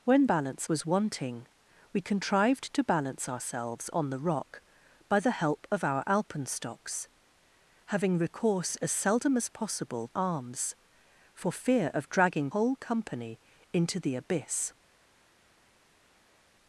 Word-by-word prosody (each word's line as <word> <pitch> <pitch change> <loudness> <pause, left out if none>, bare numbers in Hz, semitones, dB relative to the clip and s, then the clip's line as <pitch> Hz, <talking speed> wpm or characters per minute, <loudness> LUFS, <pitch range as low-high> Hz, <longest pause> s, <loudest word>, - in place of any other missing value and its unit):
When 270 +3 +7
balance 145 - +1
was 160 -2 0
wanting 155 - -1 0.4
we 205 - +1
contrived 205 +5 +2
to 280 - +2
balance 140 -6 0
ourselves 120 -2 -5
on 160 -6 -1
the 135 - -4
rock 175 +5 -3 0.5
by 205 -1 +6
the 250 +3 +3
help 150 -7 -1
of 205 - +1
our 135 -1 +1
alpenstocks, 195 -9 -2 0.8
having 195 -3 +2
recourse 180 +2 +1
as 165 - 0
seldom 245 +7 +3
as 235 - +1
possible 120 - -4
arms, 155 -10 -1 0.6
for - - -3
fear 255 -3 +2
of 150 -2 -3
dragging 170 -7 +4
whole 230 +6 +3
company 205 - -5 0.3
into 180 +1 +1
the 145 -5 -1
abyss. 125 - -1
175 Hz, 120 wpm, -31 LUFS, 135-210 Hz, 0.8 s, When